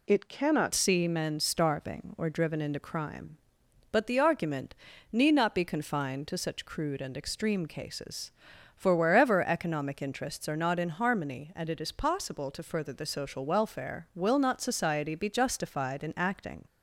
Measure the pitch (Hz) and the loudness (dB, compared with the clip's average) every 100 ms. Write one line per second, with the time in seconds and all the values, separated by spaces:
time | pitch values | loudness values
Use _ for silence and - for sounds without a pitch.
0 | - 202 - - 285 294 147 - - 180 | 4 2 2 0 2 4 2 2 4 4
1 | 170 165 156 151 - - 165 151 - - | 4 0 -2 -2 -2 2 2 2 -4 -10
2 | - - 165 151 160 156 147 143 - 165 | -12 -4 -4 0 0 0 -2 -4 -4 -6
3 | 151 - 156 156 _ _ _ _ _ 220 | -6 -8 -14 -18 _ _ _ _ _ -2
4 | 220 247 311 302 160 139 123 - - - | 2 4 4 4 0 -2 -6 -16 -20 -20
5 | _ 220 294 294 214 190 175 165 143 147 | _ 4 6 6 4 2 0 -2 -2 -2
6 | 139 135 151 180 - - - - 151 135 | -2 -4 -6 -6 -6 -8 -10 -6 -4 -4
7 | 135 131 - - 214 202 160 - - - | -8 -8 -10 -2 0 0 -4 -8 -10 -10
8 | - - - _ - - - _ 190 175 | -10 -12 -12 _ -20 -20 -20 _ 4 6
9 | 165 202 262 190 - 170 175 156 139 139 | 8 8 8 4 2 0 0 -2 -2 -4
10 | 139 135 143 - - 156 170 175 175 160 | -6 -6 -8 -8 -6 -2 0 0 -2 0
11 | 233 233 147 123 147 - 165 156 156 - | 0 2 -2 -8 -10 -8 -6 -4 -6 -2
12 | 294 381 - - 139 - 160 165 143 120 | 0 0 -4 -6 -8 -8 -6 -4 -4 -8
13 | 156 - 139 - 135 190 220 - 131 - | -6 -6 -6 -6 0 0 0 -4 -8 -10
14 | 165 170 190 285 262 - - - 165 151 | -12 -2 2 4 2 0 -4 -2 0 0
15 | 151 160 208 - 254 - 165 147 131 139 | -2 -4 -2 0 0 0 -6 -4 -4 -4
16 | 156 - 180 196 - 67 - _ | -8 -2 -2 -2 -10 -12 -18 _